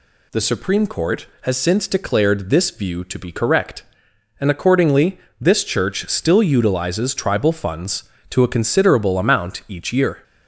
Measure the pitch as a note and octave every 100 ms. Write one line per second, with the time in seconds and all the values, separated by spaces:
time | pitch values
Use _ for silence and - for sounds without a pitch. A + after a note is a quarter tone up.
0 | _ _ _ A2+ - A2 - G3+ G#3 -
1 | E2 - - _ - C3 - G3+ - F#3
2 | - A2+ G2+ G2+ F#2 D3 F#3 - F#2+ F2
3 | F2+ E2 F2 - A#2+ D3+ F#2 - - _
4 | _ _ _ _ C#3 C#3+ F#3 F3+ E3 C#3
5 | E3+ - _ _ C3+ G#3 - - F#2+ -
6 | - - D3 G3 G3 B2+ A2 F2+ F2+ F#2
7 | B2+ - G2+ G2+ C#3+ D#3+ F#2 D#2+ F#2 -
8 | - _ _ - B2 A#2+ A2 - G3 B2+
9 | G2+ F#2 G#2+ B2+ F2+ - - F2+ - B2+
10 | A#2+ F2 _ _